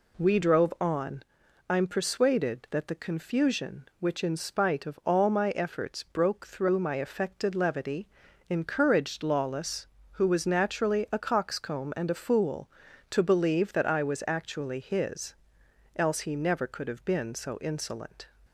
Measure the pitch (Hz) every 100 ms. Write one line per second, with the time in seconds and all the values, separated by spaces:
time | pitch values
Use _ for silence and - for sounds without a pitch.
0 | _ - 175 208 175 160 170 - 175 151
1 | 135 139 - _ _ _ - 180 185 190
2 | - - 254 254 131 120 - 151 - 160
3 | - 165 - 247 285 - 131 135 - _
4 | 175 170 175 160 - - 196 143 156 147
5 | - 180 208 208 208 - 175 - - -
6 | - - 175 208 - - 185 185 170 139
7 | 135 - 190 _ 208 185 175 147 139 147
8 | 202 _ - _ _ 175 165 - 294 190
9 | 139 - 156 143 135 135 175 - - _
10 | - - 190 175 180 180 202 - 214 208
11 | 208 214 - 220 190 - - 143 135 -
12 | 170 170 - 233 170 - - _ - -
13 | _ - 180 185 170 160 196 - - 156
14 | 143 143 - 165 - - 139 131 - 196
15 | 143 - - - _ _ _ _ _ -
16 | 165 156 - 147 165 175 123 - 123 117
17 | - 180 113 117 - 117 156 151 - 113
18 | 113 - - _ _